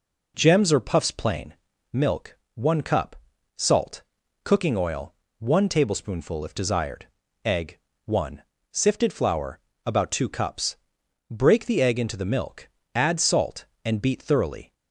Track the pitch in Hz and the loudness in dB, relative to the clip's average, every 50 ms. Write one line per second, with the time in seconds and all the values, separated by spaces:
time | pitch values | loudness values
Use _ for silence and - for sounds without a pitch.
0 | _ _ _ _ _ _ _ - - 156 170 202 214 165 156 131 - - - - | _ _ _ _ _ _ _ 2 4 6 6 6 4 4 2 2 2 2 0 0
1 | - - - - - 113 95 87 85 76 - _ _ _ _ _ _ _ - 123 | 0 0 -8 -4 -4 -4 -4 -4 -10 -14 -20 _ _ _ _ _ _ _ -4 -2
2 | 147 127 85 - _ - - _ _ _ _ - 113 151 165 156 143 - 156 110 | 0 0 -2 -4 _ -18 -20 _ _ _ _ -4 -2 -2 0 -2 0 0 0 0
3 | - - - - _ _ _ _ _ _ _ - - - 156 101 - - - - | 0 -4 -12 -20 _ _ _ _ _ _ _ -6 2 2 2 2 2 -2 -14 -20
4 | _ _ _ _ _ _ _ _ _ - 202 208 - 165 120 - 107 85 80 69 | _ _ _ _ _ _ _ _ _ 0 2 2 2 0 0 0 0 -2 -2 -6
5 | 71 - _ _ _ _ _ _ 113 117 147 190 202 185 - 160 143 101 98 - | -8 -12 _ _ _ _ _ _ -2 0 2 2 2 2 2 2 2 2 0 -4
6 | - - 95 82 - - 85 78 78 78 _ - 95 85 101 87 78 71 62 - | -4 -6 -6 -6 -6 -6 -6 -6 -6 -6 _ -6 -2 0 0 -2 -2 -4 -8 -12
7 | - _ _ _ _ _ _ _ _ 113 95 87 82 - - _ _ _ _ _ | -16 _ _ _ _ _ _ _ _ -2 -2 -2 -4 -8 -14 _ _ _ _ _
8 | _ - 107 101 78 69 71 - - _ _ _ _ _ - - - 202 196 - | _ -2 -2 0 0 -2 -8 -14 -18 _ _ _ _ _ -6 0 0 0 2 2
9 | 240 208 - - 135 101 85 78 71 65 - _ _ _ _ _ _ 123 107 110 | 0 -2 0 0 0 0 0 0 -4 -6 -10 _ _ _ _ _ _ -2 0 0
10 | 92 - - - 135 - - - 107 - - - - - - _ _ _ _ _ | 0 0 -2 -2 -2 -4 -2 -4 -4 -4 -4 -6 -8 -8 -8 _ _ _ _ _
11 | _ _ _ _ _ _ 113 104 127 151 208 226 - - 233 170 131 123 120 120 | _ _ _ _ _ _ -4 4 6 6 6 6 2 -2 0 2 2 2 2 0
12 | 117 110 - 95 98 98 123 123 82 - - - - _ _ _ _ _ _ 117 | -2 -4 -4 -4 -4 -2 -2 -2 -4 -6 -12 -20 -20 _ _ _ _ _ _ 0
13 | 135 160 180 156 - - 185 139 87 - - - - _ _ _ _ 113 110 104 | 0 0 0 0 0 2 2 2 0 -2 -6 -16 -20 _ _ _ _ -4 -2 0
14 | 101 131 127 - - - 151 131 92 76 62 53 - _ _ _ _ _ | 0 -2 -4 -4 -2 0 2 2 2 -2 -4 -10 -14 _ _ _ _ _